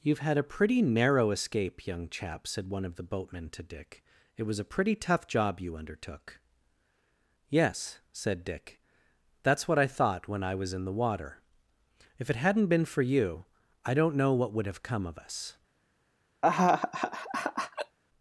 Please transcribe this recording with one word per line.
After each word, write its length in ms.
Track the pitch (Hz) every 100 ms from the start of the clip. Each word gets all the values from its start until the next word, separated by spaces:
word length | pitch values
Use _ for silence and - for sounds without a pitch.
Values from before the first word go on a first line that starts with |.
"You've 160 | 147 147
had 180 | 151 147
a 60 |
pretty 380 | 143 - 208 247
narrow 480 | 175 113 127 139 107
escape, 560 | 98 - 110 92 -
young 240 | - 87 85
chap," 380 | - 90 80 -
said 240 | - 92
one 140 | 98
of 100 | 95
the 80 | 87
boatmen 480 | 87 98 95 87 80
to 100 | -
Dick. 420 | 85 78 73 - _ _ _
"It 80 | -
was 140 | 110 104
a 80 |
pretty 300 | 101 - 196
tough 320 | 208 - 170 -
job 320 | 123 104 92
you 180 | 90 80
undertook." 640 | 78 76 - 73 - - _ _ _ _ _ _ _ _ _ _ _
"Yes," 500 | 147 143 - - - _
said 320 | - 110 90
Dick. 380 | 90 78 - - _ _ _ _ _ _
"That's 240 | 131 143 -
what 100 | 151
I 80 |
thought 420 | 131 - 120 90 -
when 140 | 101
I 140 | 95
was 180 | 95 95
in 120 | 92
the 80 | 95
water. 500 | 101 120 98 71 - _ _ _ _ _ _ - _
If 140 | 127
it 40 |
hadn't 300 | 123 170 208
been 200 | 196 170
for 180 | 160 -
you, 420 | 123 135 95 80 - _ _ _
I 80 | -
don't 220 | 131 160
know 180 | 143 135
what 200 | 127 123
would 120 | 107
have 160 | 101 92
'come 240 | - 113
of 140 | 90 78
us." 380 | - - - - _ _ _ _ _ _ _ _ 165 175 180 160 - - - - - - - - - - - _ _ _